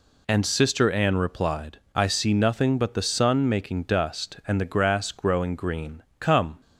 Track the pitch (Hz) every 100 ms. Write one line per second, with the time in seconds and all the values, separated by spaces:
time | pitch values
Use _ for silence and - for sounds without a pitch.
0 | _ _ - 107 98 - 139 - 117 98
1 | 101 95 90 - 87 78 78 - _ -
2 | 98 - 110 104 107 117 131 131 117 -
3 | - - 120 131 135 104 - 90 85 98
4 | 78 - - - - 98 92 101 98 101
5 | - - 98 90 90 87 90 82 76 80
6 | _ _ - 147 82 78 _